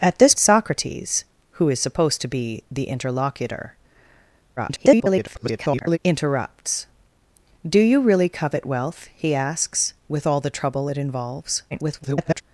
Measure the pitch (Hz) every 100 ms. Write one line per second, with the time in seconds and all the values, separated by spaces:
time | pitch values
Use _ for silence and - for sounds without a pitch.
0 | 185 - 277 - - 214 - - - -
1 | - - - _ _ - 160 127 139 -
2 | 156 - 127 131 117 110 _ 135 131 127
3 | 131 127 139 - 120 - - _ _ _
4 | _ _ _ _ _ - 110 - 240 254
5 | 202 190 - - - 104 - 139 - 170
6 | 180 156 147 135 - _ - - - _
7 | _ _ _ _ _ _ 165 202 220 277
8 | 247 185 180 - 147 143 139 127 139 -
9 | - _ 160 139 135 160 - - - _
10 | _ 151 151 143 139 - 139 135 143 143
11 | 143 127 120 135 - - _ 143 156 -
12 | 135 139 - - _